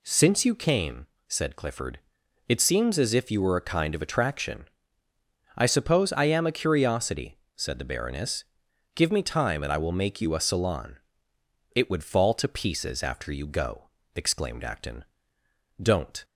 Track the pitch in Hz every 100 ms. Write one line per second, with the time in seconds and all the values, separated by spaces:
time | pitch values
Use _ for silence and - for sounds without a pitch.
0 | - - 151 202 247 220 - 127 78 62
1 | 69 _ _ - 82 - 76 - 64 -
2 | _ _ _ _ - 120 - 190 233 180
3 | 120 120 - 104 95 90 - 87 78 78
4 | 78 - 123 - - - - _ _ _
5 | _ _ _ _ _ - 120 147 - 170
6 | 196 139 147 160 165 160 160 151 127 113
7 | - 73 - _ _ - - 65 65 62
8 | 60 67 110 - - _ _ _ _ -
9 | 165 202 185 165 123 76 71 76 80 90
10 | 98 - 85 78 - 90 90 87 - -
11 | _ _ _ _ _ _ _ 120 127 90
12 | - 98 98 - - - 101 80 - 64
13 | 69 62 - 71 73 76 64 52 _ _
14 | _ - - - 65 58 - - - 58
15 | - _ _ _ _ _ _ - 104 95
16 | 67 - -